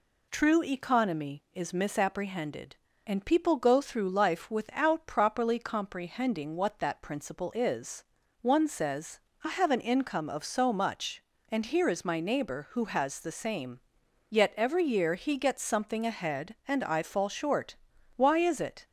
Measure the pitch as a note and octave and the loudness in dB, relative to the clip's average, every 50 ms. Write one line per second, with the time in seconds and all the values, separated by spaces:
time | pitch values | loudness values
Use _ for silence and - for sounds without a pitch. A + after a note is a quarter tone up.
0 | _ _ _ _ _ _ - - D4 D4+ D#4+ E4 D#4 C4 C#4 B3+ - - C4 A#3 | _ _ _ _ _ _ -2 2 4 6 6 6 4 2 -4 -4 0 2 4 4
1 | A3 G3 E3 D#3 D3 C#3+ C#3+ D3 _ _ _ F#3+ E3+ E3 - F3+ G3 G3+ - A3+ | 4 2 0 -2 -4 -6 -8 -10 _ _ _ -8 -6 -2 0 0 0 0 2 2
2 | G3 F#3+ - G3+ G3+ G3 F#3+ F#3 D3+ D3+ - - - - - _ _ _ _ _ | 0 0 0 -4 -6 -6 -6 -6 -6 -6 -8 -10 -14 -14 -18 _ _ _ _ _
3 | _ - G3 G3 - - E4 F4 E4+ F4 D#4+ A#3+ - A#3+ B3 C#4 C#4 - - A#3 | _ -4 -4 -4 2 2 2 2 4 2 0 4 6 4 4 4 2 -2 -4 -2
4 | G3+ F#3 F#3 G3+ G#3 F#3 E3 - - - A3 G#3+ G#3+ - - - D4 D#4+ D#4+ D#4+ | -2 0 2 2 2 2 2 -2 -6 -6 -6 -6 -6 -6 -4 0 2 2 2 0
5 | _ - - - D#4 D#4+ D#4+ - A#3 A#3 A#3 A#3 - - - G#3+ G3 G3 - F#3 | _ -2 2 2 2 2 2 0 0 0 0 -2 -4 -4 -4 -4 -4 -4 -8 -8
6 | F3 E3+ - - B3+ C4 G#3+ D#3+ C#3+ D3+ D#3+ E3+ F#3+ G#3 - - E3 C#3+ - _ | -8 -8 -6 -2 -2 -2 -2 -2 -4 -6 -4 -2 -2 -2 -2 -2 -4 -4 -4 _
7 | - - D3+ D3 - - E3 - F#3 E3+ - A3 B3 G3+ C3 A2+ B2 - - - | -8 -8 -8 -8 -8 -12 -8 -6 -6 -4 -2 0 0 0 0 -2 -6 -12 -14 -14
8 | _ _ _ _ _ _ _ _ - A#3+ C4+ D#4 D#4 D4 - - D#3+ C#3+ C3+ D3 | _ _ _ _ _ _ _ _ 2 4 4 4 4 0 0 -2 -2 -2 -2 -4
9 | E3 - - - _ _ _ _ - D#4+ - F4+ F#4+ D#4 G3 - - A3 B3 C4+ | -6 -10 -16 -18 _ _ _ _ -6 -6 0 2 2 4 4 0 2 2 2 2
10 | B3+ - - E3+ D#3 D3 - D3+ - - - - B3+ B3+ A3 F#3 G3 D3+ - - | 0 0 -2 -4 -2 -2 -6 -6 -6 -4 0 2 2 2 2 2 0 -2 -2 -4
11 | - - - - _ _ _ _ _ _ A3+ A3 A3 - D4 F4 F4+ C4+ F3+ F3 | -8 -10 -10 -12 _ _ _ _ _ _ -4 -4 -2 0 0 2 2 2 0 0
12 | - F#3 E3 D#3+ E3 G3 A#3+ C#4+ C4 - B2+ C#3 C#3+ - - A#3+ A3+ - - E3+ | -2 -2 -2 -2 0 0 0 -2 -2 -2 -6 -8 -8 -6 -4 -4 -4 0 0 0
13 | C#3 C#3 - - - D#3+ - - - A3+ A3 E3 B2+ B2+ A#2+ - _ _ _ _ | 0 0 -4 -8 -10 -10 -10 -6 -6 -6 -4 -4 -6 -8 -12 -14 _ _ _ _
14 | _ _ _ _ _ _ G#3+ G#3+ G3+ - - G#3 A3 B3+ D#4 F#4 F4 C#4+ A#3 G3 | _ _ _ _ _ _ 4 4 4 4 4 0 0 2 2 2 2 2 2 2
15 | E3+ D#3+ E3+ - - D4+ D4 C4 - C4+ B3 - - - A#3 G#3+ G#3 - A3+ A3 | 2 2 0 0 -2 -2 -2 0 0 0 0 0 -4 -2 -2 -2 -2 -2 -4 -2
16 | A3+ A#3 G#3+ - F3+ D#3 D3 C3+ D#3 F3+ A3 _ _ - C#4 C4+ - - D#3 D#3+ | -2 -4 -4 -2 -4 -4 -4 -4 -6 -10 -14 _ _ -2 -2 -2 0 0 0 0
17 | E3 - - G3+ G3 G3+ - - - D4 B3+ D#3 - - - - - _ _ - | 0 0 -2 -2 -2 -2 -4 -4 0 0 0 0 0 -6 -16 -20 -20 _ _ -20
18 | - - - - B3+ C#4 D#4 E4 F4 F4 D4+ A#3 E3 B2+ - - - _ | -20 -18 0 2 4 4 4 4 2 2 0 0 -4 -6 -6 -12 -20 _